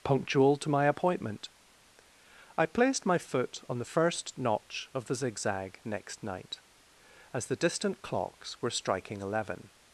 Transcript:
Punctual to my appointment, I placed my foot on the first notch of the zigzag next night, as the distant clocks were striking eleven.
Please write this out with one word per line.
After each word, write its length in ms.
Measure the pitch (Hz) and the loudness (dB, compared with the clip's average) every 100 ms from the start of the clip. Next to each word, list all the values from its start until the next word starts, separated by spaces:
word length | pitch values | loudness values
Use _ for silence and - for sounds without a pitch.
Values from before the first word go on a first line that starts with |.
Punctual 540 | - 135 - 139 135 143 | 2 2 4 6 6 6
to 120 | - | 2
my 160 | 143 | 4
appointment, 640 | 143 143 180 180 113 104 - _ _ _ _ - _ _ - - - - | 4 4 2 0 -4 -8 -14 _ _ _ _ -20 _ _ -20 -20 -8 0
I 80 | |
placed 400 | 160 - 262 269 | 2 4 2 2
my 120 | 196 175 | 2 0
foot 440 | - 135 120 - - | 0 -2 -2 -8 -8
on 100 | 123 | -6
the 60 | |
first 500 | 117 - 170 - - - | -2 2 2 0 -10 -4
notch 520 | 123 107 - - - | 0 0 -4 -14 -8
of 120 | - 110 | -8 -4
the 100 | 123 | -2
zigzag 640 | 131 101 110 98 95 - | -2 -2 -2 -2 -6 -10
next 400 | 113 101 - - | -6 -6 -8 -10
night, 340 | 107 92 - - _ _ _ _ - - - | -8 -8 -10 -16 _ _ _ _ -20 -20 -8
as 120 | 127 - | -6 -4
the 100 | 131 | 0
distant 460 | 170 - 202 180 | 0 0 -2 -4
clocks 560 | - 107 92 - - - | -4 -2 -4 -8 -16 -6
were 80 | 120 | -4
striking 520 | - - 95 - 104 | -2 0 0 -2 -8
eleven. 480 | 98 107 107 90 - _ - | -4 -4 -4 -10 -12 _ -20